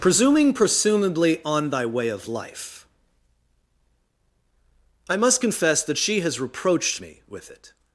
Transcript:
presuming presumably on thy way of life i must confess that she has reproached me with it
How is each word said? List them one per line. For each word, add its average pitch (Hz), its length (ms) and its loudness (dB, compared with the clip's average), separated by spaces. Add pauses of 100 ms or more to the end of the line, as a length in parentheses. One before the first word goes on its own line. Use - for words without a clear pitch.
presuming 277 540 4
presumably 185 880 0
on 151 260 -2
thy 131 140 -2
way 117 240 -2
of 101 180 -6
life - 600 -12 (2250)
i 180 60 2
must 233 260 2
confess 165 420 0
that 147 160 -4
she 208 220 -2
has 151 180 -4
reproached 135 640 -2
me 82 280 -18
with 95 220 -16
it - 220 -20 (240)